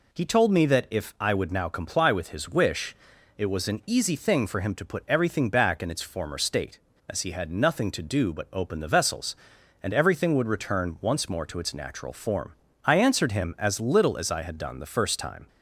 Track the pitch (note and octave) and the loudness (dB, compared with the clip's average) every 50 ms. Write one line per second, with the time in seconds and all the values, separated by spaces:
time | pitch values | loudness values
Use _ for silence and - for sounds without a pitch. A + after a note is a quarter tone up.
0 | _ _ _ - F3+ - - A3+ A3+ A3 G3 F3 D#3+ C#3+ C#3 B2+ A#2+ - G#2+ G#2 | _ _ _ -6 -2 4 6 6 6 8 6 6 6 6 4 2 2 0 -2 -2
1 | G2 - - _ G#2 G#2 G#2 F#2+ F#2+ D#2+ F#2 F#2+ F2 D#2+ - - E2 - - E3 | -2 -4 -8 _ 2 2 4 2 2 0 0 -2 -2 -2 -4 -6 -8 -2 0 4
2 | E3 D#3 A2+ F2+ - - - D2+ - - - E3+ E3+ F#2 D#2 - - - - _ | 4 4 4 2 -2 -6 -10 -10 -10 -2 2 2 2 2 2 -2 -8 -8 -12 _
3 | - - - - _ _ _ - G#2 G2 G2 F#2 - - G#2 G#2+ _ - A#3 B3+ | -20 -20 -20 -20 _ _ _ -4 -2 -2 0 -2 -2 -2 -4 -4 _ 0 0 0
4 | A#3 - E3 - - - G3 C#3+ A2 - - G2 F2+ G#2+ F#2+ - G2 - - G2 | 2 0 -2 0 0 2 2 2 2 0 -2 -2 -2 -2 -4 -4 -8 -8 -8 -10
5 | - - C3+ D#3+ F3 E3+ - D#3+ C3+ G#2+ - B2 A#2 F#2+ E2+ - F#2 E2+ E2 - | -2 0 2 2 2 0 0 0 0 2 2 2 2 2 2 -2 -4 -6 -6 -8
6 | - - - G2 E2+ D2+ C#2 C#2 - - - A2+ D#2+ - - - _ _ _ _ | -10 -8 -6 -6 -6 -6 -4 -4 -4 0 0 -2 -2 -4 -12 -20 _ _ _ _
7 | _ - - - - F#2 E2+ F2+ F2 D#2 E2 G2 B2+ E3 D#3+ - A#2 F#2+ - - | _ -8 -8 -6 -6 -6 -6 -6 -6 -4 -2 2 2 0 2 0 -4 -4 -4 -6
8 | D#2+ D2+ B2+ C#3+ C3 F2+ D#2 D2+ - _ - F#2+ F2+ - F2 D#2 D#2 D#2 - F3 | -6 -2 0 0 0 0 -2 -6 -10 _ -6 -6 -4 -4 -6 -8 -2 2 2 2
9 | - - - - - - - _ - - - - _ _ _ _ - F#2 G#2 C3+ | 2 2 -4 -4 -8 -10 -10 _ -20 -20 -20 -20 _ _ _ _ -6 0 0 4
10 | D#3 F#3+ F3+ - F3+ E3+ D3+ C3 A#2+ A2 A2 F#2+ - - G#2 F#2 F2+ F2 D#2+ - | 4 4 2 2 2 2 2 2 2 0 -2 -4 -2 -2 -2 0 0 -2 -4 -2
11 | - G#2+ A#2+ A#2 - - F#2 E2 D#2 - - F2 E2+ - - C#2+ C#2+ C2 - - | -2 0 0 0 -2 -4 -4 -6 -6 -6 -6 -6 -6 -6 -6 -8 -10 -10 -10 -10
12 | - C2 C2 - - A#2 G#2 F2 - - - _ _ _ _ _ _ - D3 F3+ | -10 -10 -12 -6 -2 -2 -2 -2 -2 -8 -14 _ _ _ _ _ _ 4 4 6
13 | A#3 C4+ B3+ - E3+ B2+ G#2 G2+ F2+ E2+ D#2 - G#2 G#2 G2+ - A2+ A#2+ E3 G#3+ | 6 4 4 2 0 2 2 0 -2 -2 -4 -2 -2 -2 0 0 -2 4 4 4
14 | G#3 C#3 D#2+ C2+ F2+ - E2 D#2+ D2 E2 D#2+ D#2 D#2 C2 B1 C2 D2+ - - B2 | 4 4 0 0 -2 -2 -2 -4 -4 -6 -6 -6 -6 -8 -6 -8 -12 -4 0 0
15 | G#2 - - - - C#2 - G1+ - _ _ _ | 0 0 -2 -4 -6 -10 -10 -12 -18 _ _ _